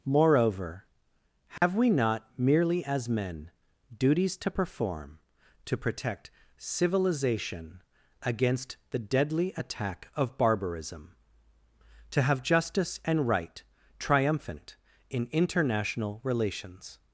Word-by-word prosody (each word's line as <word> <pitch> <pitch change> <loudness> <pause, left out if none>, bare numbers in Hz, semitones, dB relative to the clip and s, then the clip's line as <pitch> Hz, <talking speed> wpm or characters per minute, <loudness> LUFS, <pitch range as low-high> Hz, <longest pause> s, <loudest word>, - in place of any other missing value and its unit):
Moreover, 115 - +3 0.6
have 175 +2 +1
we 240 +2 +5
not, 110 - +1
merely 170 +7 +3
as 140 -3 -2
men, 90 -8 -4 0.4
duties 165 - +3
to 195 - -2
perform 90 - -4 0.5
to - - -1
protect - - -5 0.3
Civilization 135 - -1 0.4
against 125 +2 -1
the 125 - -3
deadly 150 - 0
attack 100 -5 -6
of 135 -3 -2
barbarism, 90 - -1 0.9
to 145 - +2
have 135 -1 +2
Justice 165 +5 +1
and 160 -4 +2
Right 95 -8 -1 0.3
triumphant 140 - 0 0.3
in 120 -2 -3
international 115 - 0
relations? 105 -7 -4
130 Hz, 100 wpm, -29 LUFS, 105-160 Hz, 0.9 s, we